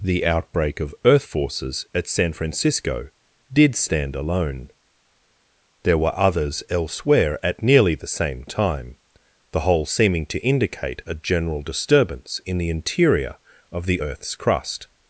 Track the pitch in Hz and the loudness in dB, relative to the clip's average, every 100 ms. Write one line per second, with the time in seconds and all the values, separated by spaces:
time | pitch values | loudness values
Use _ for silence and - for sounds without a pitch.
0 | 92 90 80 82 - - 76 - 73 - | 0 0 2 0 0 -2 -2 -2 -8 2
1 | 117 143 - 78 69 - 67 67 - 90 | 4 4 2 -4 -4 -4 -8 -8 -4 -4
2 | - - 85 78 80 - 151 - - 60 | -2 0 0 0 -4 0 -2 0 -4 -4
3 | 60 _ _ _ _ 135 147 - - 78 | -8 _ _ _ _ 4 4 4 -2 -2
4 | 69 69 76 92 78 67 62 _ _ _ | -2 -4 -2 0 0 -4 -12 _ _ _
5 | _ _ _ _ _ _ _ _ - 80 | _ _ _ _ _ _ _ _ 0 2
6 | 80 - 98 85 73 73 - 87 80 - | 0 2 0 2 -4 -6 -4 -4 -4 -6
7 | 147 143 78 76 87 - 113 135 95 76 | 2 4 4 0 -4 0 4 6 6 2
8 | - - 78 64 67 - 101 73 62 64 | -6 -4 -4 -4 -8 -2 0 -2 -8 -16
9 | _ _ _ _ _ 87 82 85 76 - | _ _ _ _ _ -2 2 2 2 2
10 | 107 87 76 90 127 139 107 - 67 64 | 2 2 -2 -2 0 0 0 -2 -6 -8
11 | - 80 - 87 82 76 73 - - 143 | -10 -8 0 0 0 -4 -6 -8 4 4
12 | 120 65 - - - 90 87 82 - - | 4 -4 -10 -12 -4 -2 -2 -2 -4 2
13 | 170 87 62 - _ - _ 87 87 90 | 4 4 0 -10 _ -20 _ -6 -2 -2
14 | 73 - - - - 85 - - - _ | -2 -8 -12 -4 0 0 -2 -12 -14 _